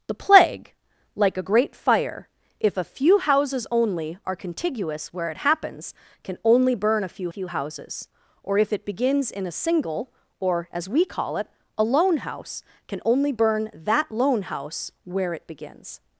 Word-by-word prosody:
The - - -3
plague, 395 -1 +6 0.4
like 200 -3 +2
a 185 - -2
great 225 +9 +2
fire, - - 0 0.3
if 205 -3 +1
a 180 - 0
few 345 - +4
houses 275 -6 +1
only 185 -8 -1
are 185 - -3
contiguous 180 - -5
where 170 -2 -3
it 155 - -9
happens, 310 +3 -1 0.3
can 185 -1 -7
only 250 +2 +5
burn 215 0 +1
a 185 - -8
few 185 -3 -6
few 185 +1 -7
houses; 150 -2 -7 0.3
or 200 0 -1
if 215 0 +2
it 210 - -3
begins 255 +6 0
in 195 -1 -6
a 175 - -6
single, 270 - -1 0.3
or, 175 -2 -1
as 175 +1 -6
we 300 - +3
call - - -5
it, - - -3 0.3
a 215 - +4
lone 315 +9 +3
house, - - -9 0.2
can - - -7
only 275 +5 +2
burn 220 -1 +1
that 220 - 0
lone 240 -1 +1
house 145 -2 -7
where 180 -1 -3
it 160 - -11
begins. 160 -3 -13
215 Hz, 175 wpm, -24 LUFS, 180-265 Hz, 0.4 s, plague